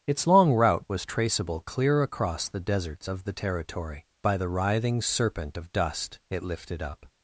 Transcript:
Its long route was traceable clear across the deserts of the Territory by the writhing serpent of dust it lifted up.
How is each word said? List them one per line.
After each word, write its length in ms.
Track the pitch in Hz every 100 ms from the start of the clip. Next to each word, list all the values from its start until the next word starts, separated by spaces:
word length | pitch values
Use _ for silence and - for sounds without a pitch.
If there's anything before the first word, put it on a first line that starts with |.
| -
Its 180 | 143
long 260 | 165 190 175
route 320 | 113 113 80 -
was 180 | 95
traceable 540 | - - 113 - 90 82
clear 420 | - - 135 147
across 480 | 139 - 98 82 -
the 100 | 98
deserts 480 | 90 101 85 76 -
of 180 | 95
the 100 | 98
Territory 720 | 95 101 90 82 95 80 73 _ _
by 160 | 104 98
the 100 | 90
writhing 540 | 90 98 110 120 120
serpent 560 | - - 113 - 76 85
of 160 | 82
dust 480 | 101 82 - - - _
it 140 | 90
lifted 400 | 90 82 - 85
up. 220 | 76 - - _